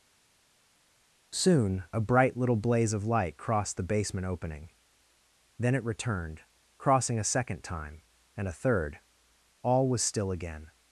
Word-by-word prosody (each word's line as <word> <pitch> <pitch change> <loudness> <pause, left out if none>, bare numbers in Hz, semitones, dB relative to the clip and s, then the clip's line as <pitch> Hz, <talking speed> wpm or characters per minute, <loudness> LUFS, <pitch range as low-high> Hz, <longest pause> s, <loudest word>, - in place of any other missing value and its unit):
Soon 105 - +3
a 115 - -1
bright 125 +3 +4
little 125 -1 +2
blaze 115 0 +2
of 105 -1 -3
light 110 -9 0
crossed 105 -4 -1
the 95 - -4
basement 100 -1 -2
opening. 85 -3 -8 0.9
Then 125 +3 +2
it 130 - -3
returned, 95 -9 -5 0.3
crossing 125 -4 +3
a 105 - +1
second 120 -7 -1
time, 75 -2 -10 0.3
and 100 -2 -4
a - - -5
third. 90 - -1 0.6
All 130 +2 +4
was 125 -4 +1
still 100 -4 0
again. 80 -3 -9
105 Hz, 135 wpm, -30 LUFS, 90-120 Hz, 0.9 s, bright